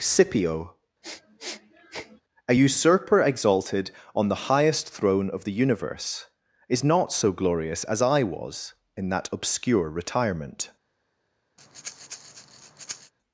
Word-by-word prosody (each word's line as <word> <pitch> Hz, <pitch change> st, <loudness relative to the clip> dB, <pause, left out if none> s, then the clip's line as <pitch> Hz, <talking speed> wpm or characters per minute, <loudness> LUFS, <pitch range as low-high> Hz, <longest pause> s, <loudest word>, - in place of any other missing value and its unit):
Scipio. 85 Hz, -, +2 dB, 1.7 s
A 125 Hz, -, +5 dB
usurper 140 Hz, -, +5 dB
exalted 95 Hz, -, +1 dB, 0.3 s
on 105 Hz, -1 st, +2 dB
the 95 Hz, -1 st, -3 dB
highest 155 Hz, +3 st, +3 dB
throne 95 Hz, -1 st, 0 dB
of 95 Hz, -, -8 dB
the 105 Hz, -, -5 dB
universe 120 Hz, 0 st, -2 dB, 0.4 s
is 125 Hz, +1 st, 0 dB
not 165 Hz, +6 st, +2 dB
so -, -, +2 dB
glorious 85 Hz, -3 st, -2 dB
as 110 Hz, +1 st, -3 dB
I 135 Hz, +3 st, +4 dB
was 115 Hz, -, -7 dB, 0.2 s
in 95 Hz, -1 st, -6 dB
that 90 Hz, -1 st, -3 dB
obscure 80 Hz, -, 0 dB
retirement. 85 Hz, -, -4 dB
105 Hz, 100 wpm, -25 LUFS, 95-135 Hz, 1.7 s, A